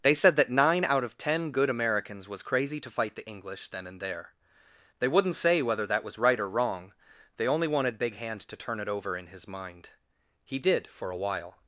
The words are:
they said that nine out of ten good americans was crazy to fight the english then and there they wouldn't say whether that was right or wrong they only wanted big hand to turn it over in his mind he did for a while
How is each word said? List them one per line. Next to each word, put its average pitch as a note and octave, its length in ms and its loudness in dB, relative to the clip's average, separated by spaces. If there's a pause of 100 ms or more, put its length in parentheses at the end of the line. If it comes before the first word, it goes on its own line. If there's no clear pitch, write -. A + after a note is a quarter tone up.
they D3 120 6
said E3+ 220 6
that C#3+ 120 4
nine D3+ 340 4
out C#3 200 4
of A#2 140 -8
ten D#3+ 340 -2
good C3+ 180 2
americans G#2+ 580 -2
was G2+ 140 -8
crazy C#3 380 -2
to C3 100 -12
fight A2+ 300 -4
the - 100 -12
english G2 400 -10
then F#2 180 -8
and F#2 140 -12
there F#2 320 -6 (680)
they B2+ 100 2
wouldn't F3+ 260 4
say E3+ 260 2
whether A2 260 0
that G#2 180 0
was G2+ 120 -10
right A#2+ 220 4
or G2+ 100 -2
wrong G2 440 -2 (420)
they A#2 140 0
only D#3+ 180 2
wanted C3 320 0
big A#2 160 -2
hand A2+ 320 -8
to - 80 -12
turn A2+ 240 -6
it G#2 80 -4
over G2+ 300 -2
in F2+ 100 -10
his F2+ 180 -16
mind F#2 440 -12 (560)
he C3 120 -6
did C#3 300 0
for - 240 -8
a F2+ 60 -6
while F#2 400 -4 (120)